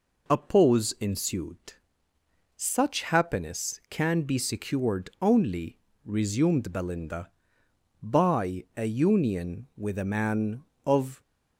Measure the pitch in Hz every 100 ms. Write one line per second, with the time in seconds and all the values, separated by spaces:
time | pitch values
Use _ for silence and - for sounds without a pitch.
0 | _ _ _ 151 _ 202 151 120 110 -
1 | 101 98 - 98 82 87 - _ _ _
2 | _ _ _ _ _ - - - 285 -
3 | - 165 170 101 80 - - - _ -
4 | 160 170 139 131 - 110 - 139 123 95
5 | 92 _ 190 240 143 87 82 _ _ _
6 | 127 104 104 107 165 160 110 92 90 87
7 | 80 82 87 _ _ _ _ _ _ _
8 | 110 143 180 139 92 92 - - 113 113
9 | 170 214 131 92 87 95 120 - 104 98
10 | 98 107 107 110 107 113 _ _ - 139
11 | 131 131 _ _ _